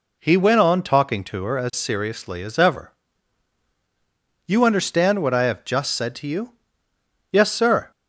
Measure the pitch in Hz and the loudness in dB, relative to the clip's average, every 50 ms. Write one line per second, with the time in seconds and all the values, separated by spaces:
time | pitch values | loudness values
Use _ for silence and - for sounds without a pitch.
0 | _ _ _ _ - 156 170 190 180 208 233 226 190 165 175 185 180 - 139 139 | _ _ _ _ 0 2 2 4 4 4 4 4 4 4 2 0 0 2 2 2
1 | 139 - 117 101 92 - - 95 92 107 135 131 123 123 - - - - 113 101 | 2 2 -4 -6 -6 -6 -8 -6 -4 -4 -4 -4 -6 -6 -6 -8 -6 -4 -4 -4
2 | 104 110 113 - - - 90 87 92 110 110 - 175 185 135 - - - _ _ | -4 -6 -8 -10 -12 -10 -10 -10 -10 -6 0 2 2 2 2 -2 -14 -18 _ _
3 | _ _ _ _ _ _ _ _ _ _ _ _ _ _ _ _ _ _ _ _ | _ _ _ _ _ _ _ _ _ _ _ _ _ _ _ _ _ _ _ _
4 | _ _ _ _ _ _ _ _ _ - 185 233 247 233 214 190 - - - 165 | _ _ _ _ _ _ _ _ _ -2 0 2 2 2 2 0 -2 -2 0 2
5 | 175 190 208 202 160 131 123 123 123 123 110 - _ - 123 131 135 - - - | 2 2 0 0 0 0 0 2 0 0 -2 -4 _ -4 -4 -4 -2 -4 -6 -6
6 | 120 120 127 - - 147 147 190 233 240 _ _ _ _ _ _ _ _ _ _ | -6 -6 -8 -8 -8 -6 -6 -6 -8 -10 _ _ _ _ _ _ _ _ _ _
7 | _ _ _ _ _ _ - 196 208 - - - 226 240 220 120 - - _ _ | _ _ _ _ _ _ 2 2 2 2 2 0 2 2 2 0 -2 -8 _ _
8 | _ | _